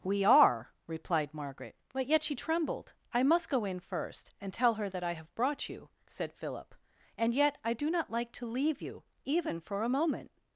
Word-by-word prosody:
"We 200 +1 +1
are," 125 - +7
replied 160 -2 -1
Margaret; 145 -3 -8 0.2
but 265 -1 -1
yet 315 +2 +4
she 295 - +1
trembled. 320 +4 -2 0.2
"I 240 - +4
must 325 +6 +4
go 255 -8 +1
in 185 -2 -3
first, 180 -3 -6
and 195 -1 -5
tell 240 +3 +4
her 210 -2 -3
that 185 -1 -5
I 175 0 0
have 160 -1 -13
brought 270 +5 0
you," - - -11 0.2
said - - -6
Philip. - - -8 0.5
"And 230 +1 +2
yet 290 +1 +4
I 230 +1 +1
do 290 +7 -1
not 335 -2 0
like 235 +1 -2
to 240 -1 -7
leave 280 +5 0
you, - - -8 0.2
even 280 - 0
for 200 +5 -3
a 245 +3 +1
moment." 305 +2 0
235 Hz, 205 wpm, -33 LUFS, 180-285 Hz, 0.5 s, are